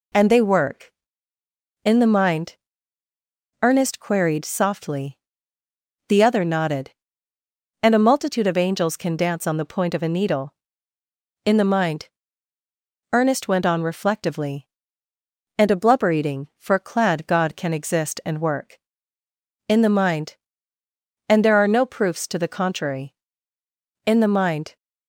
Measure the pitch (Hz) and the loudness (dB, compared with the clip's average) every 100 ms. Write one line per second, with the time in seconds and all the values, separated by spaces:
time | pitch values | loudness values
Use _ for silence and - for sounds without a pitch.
0 | _ 208 208 240 208 190 139 - - _ | _ 2 4 4 4 2 0 -6 -20 _
1 | _ _ _ _ _ _ _ _ 208 233 | _ _ _ _ _ _ _ _ 0 4
2 | 226 208 190 160 165 _ _ _ _ _ | 4 4 2 0 -6 _ _ _ _ _
3 | _ _ _ _ _ _ 240 269 269 - | _ _ _ _ _ _ 2 2 0 -6
4 | - 202 170 156 - - 196 202 - 143 | -4 0 0 -2 -6 -4 -2 -4 -8 -8
5 | 139 - _ _ _ _ _ _ _ _ | -8 -14 _ _ _ _ _ _ _ _
6 | _ 202 220 226 170 160 160 139 135 _ | _ 4 4 2 -2 -2 -2 -4 -8 _
7 | _ _ _ _ _ _ _ _ 226 220 | _ _ _ _ _ _ _ _ 2 4
8 | 214 285 311 - 196 175 180 190 165 - | 4 2 0 -2 -2 0 -2 -2 -4 -4
9 | 175 165 175 170 175 156 151 - 175 160 | -6 -2 -2 -2 -4 -4 -4 -4 -2 -2
10 | 165 170 202 147 139 _ _ _ _ _ | -4 -2 -2 -2 -6 _ _ _ _ _
11 | _ _ _ _ - 220 196 190 175 156 | _ _ _ _ 0 2 2 0 0 -4
12 | - _ _ _ _ _ _ _ _ _ | -12 _ _ _ _ _ _ _ _ _
13 | _ 240 262 262 - 185 180 170 165 165 | _ 0 2 0 -2 0 0 0 -4 -4
14 | 202 214 175 151 143 139 _ _ _ _ | -4 -2 -6 -4 -6 -8 _ _ _ _
15 | _ _ _ _ _ - 208 185 220 254 | _ _ _ _ _ 0 0 2 2 2
16 | 190 156 147 135 143 _ - 190 - 233 | 2 0 -2 -6 -12 _ -2 -2 -2 -2
17 | 220 156 - 170 160 - 175 160 - 170 | 0 -2 -2 0 0 -4 -6 -6 -4 -4
18 | 151 - - 156 160 139 - - _ _ | -4 -8 -8 -4 -4 -4 -8 -20 _ _
19 | _ _ _ _ _ _ - 220 220 202 | _ _ _ _ _ _ -2 2 2 2
20 | 190 156 156 - _ _ _ _ _ _ | 0 -2 -8 -14 _ _ _ _ _ _
21 | _ _ - 214 220 208 202 226 254 - | _ _ 0 2 4 2 2 2 0 -2
22 | 190 170 - 175 170 - 185 185 147 135 | -4 -4 -8 -6 -6 -4 -6 -4 -6 -8
23 | 135 _ _ _ _ _ _ _ _ _ | -12 _ _ _ _ _ _ _ _ _
24 | - 226 214 202 185 151 156 _ _ _ | 0 2 2 2 0 -4 -8 _ _ _